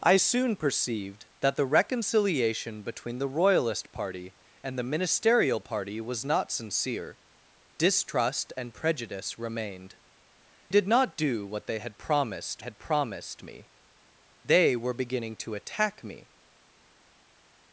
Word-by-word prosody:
I 190 - +8
soon 245 +3 +4
perceived 110 - -1 0.2
that 135 0 +2
the 145 - +3
reconciliation 145 - +2
between 120 +2 -7
the 140 +1 -1
Royalist 135 - +2
Party 90 -1 -7 0.3
and 130 -1 -6
the 125 - -1
Ministerial 180 - +3
Party 105 -1 -5
was 120 +2 -4
not 145 - +1
sincere; 110 -4 -2 0.6
distrust 145 -8 +2
and 125 -2 -7
prejudice 115 -11 -3
remained; 110 -5 -7 0.7
did 205 +1 +4
not 245 +5 +3
do 125 -10 -1
what 105 +1 -7
they 110 - -3
had 110 -1 -10
promised 140 -8 -2
had 110 -2 -11
promised 145 -9 -3
me: - - -16 0.7
they 125 - +6
were 125 +1 -2
beginning 120 -3 -4
to 110 - -7
attack 210 - -2
me. - - -14
125 Hz, 125 wpm, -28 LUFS, 110-155 Hz, 0.7 s, I